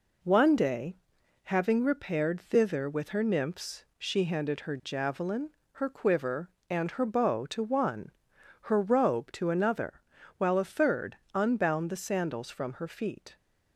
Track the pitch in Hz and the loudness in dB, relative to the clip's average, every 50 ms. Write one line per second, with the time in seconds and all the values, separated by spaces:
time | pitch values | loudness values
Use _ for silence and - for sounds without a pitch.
0 | _ _ _ _ _ 175 190 214 269 320 311 247 175 135 127 117 127 170 185 _ | _ _ _ _ _ 4 6 6 8 6 6 4 4 0 0 -4 -6 -8 -10 _
1 | _ _ _ _ _ _ _ _ _ - 190 185 185 226 226 233 240 277 285 285 | _ _ _ _ _ _ _ _ _ 0 0 2 2 4 2 2 2 0 0 -2
2 | - - 180 151 151 160 175 180 - - - 233 226 196 170 139 135 143 147 151 | -4 -4 -2 0 0 0 -2 -4 -6 2 2 2 4 4 0 -4 -4 -2 -2 -4
3 | 151 - - 208 226 226 190 151 131 151 185 - - - - - _ _ _ _ | -4 -2 -4 -2 0 2 2 2 0 -2 -4 -8 -10 -12 -12 -14 _ _ _ _
4 | - - - 202 185 165 175 156 147 147 143 - - 165 147 131 _ - 143 135 | -8 -2 0 0 0 2 0 -2 0 -2 -4 -4 -4 -8 -8 -6 _ -6 -4 -2
5 | 135 139 135 - 175 180 202 240 294 311 _ _ _ _ _ - 269 269 _ - | -2 -2 -2 -2 -4 -4 -2 -4 -6 -8 _ _ _ _ _ -6 -6 -6 _ 0
6 | - 208 180 156 139 127 127 143 175 - _ _ _ _ 180 170 170 175 - - | 2 2 2 2 2 -2 -4 -4 -6 -10 _ _ _ _ -4 -2 -2 -4 -2 -2
7 | 254 220 202 240 240 190 120 110 131 - - 226 220 214 262 277 262 160 - 107 | -4 0 0 2 2 2 2 0 -4 -6 -6 -6 -4 -2 0 0 0 0 -2 -6
8 | - - _ _ _ _ _ _ - - - _ - - 220 208 196 190 240 269 | -12 -14 _ _ _ _ _ _ -20 -20 -20 _ -4 0 0 0 2 2 2 4
9 | 262 180 123 117 - - - - 180 170 170 175 196 220 233 - 117 - _ - | 4 4 2 0 -4 -6 -8 -4 -2 0 2 2 0 0 0 -2 -6 -6 _ -16
10 | _ _ _ - - - _ _ 190 180 185 190 190 - - - 311 269 160 120 | _ _ _ -20 -20 -20 _ _ 0 2 2 0 0 -2 0 2 2 4 4 0
11 | - - - - _ _ - 196 202 233 247 214 185 165 156 156 165 170 190 180 | -4 -8 -10 -14 _ _ -2 0 2 2 2 2 2 2 2 0 -2 -4 -6 -8
12 | - - 202 185 175 160 123 117 120 - - - 139 127 131 - 165 165 - - | -4 -4 -2 -2 -2 -2 -4 -6 -8 -10 -8 -6 -6 -6 -6 -8 -10 -12 -8 -6
13 | 226 196 120 - _ - - _ _ _ _ _ _ _ _ | -6 -6 -6 -8 _ -20 -20 _ _ _ _ _ _ _ _